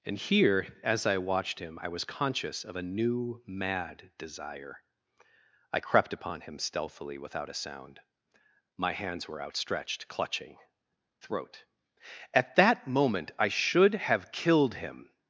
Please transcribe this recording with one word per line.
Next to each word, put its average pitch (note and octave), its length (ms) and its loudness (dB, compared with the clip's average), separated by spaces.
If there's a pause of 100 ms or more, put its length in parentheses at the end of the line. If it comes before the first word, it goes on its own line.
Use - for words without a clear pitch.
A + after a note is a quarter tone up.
And G2+ 140 -6
here, G2+ 640 4
as A2+ 220 0
I G2 140 2
watched F#2 400 -2
him, E2 200 -10
I F2+ 80 -8
was F2 160 -6
conscious - 600 -4
of G2 120 -12
a F2+ 60 -4
new, A#2 640 -2
mad F#2+ 720 -6
desire. D2 640 -12 (920)
I - 80 0
crept - 320 4
upon F2 300 -8
him D2+ 160 -12
stealthily, D2 640 -6
without C#2+ 300 -8
a C#2+ 100 -10
sound. C#2 400 -12 (760)
My F2+ 160 0
hands F2 340 -6
were D#2 140 -8
outstretched, - 680 -6
clutching, - 500 -6 (600)
throat. - 460 -8 (680)
At - 220 2
that G#3 320 6
moment B2 520 2
I G#2 100 4
should G3 460 4
have A#2 360 0
killed D3 440 4
him! C2+ 360 -12 (180)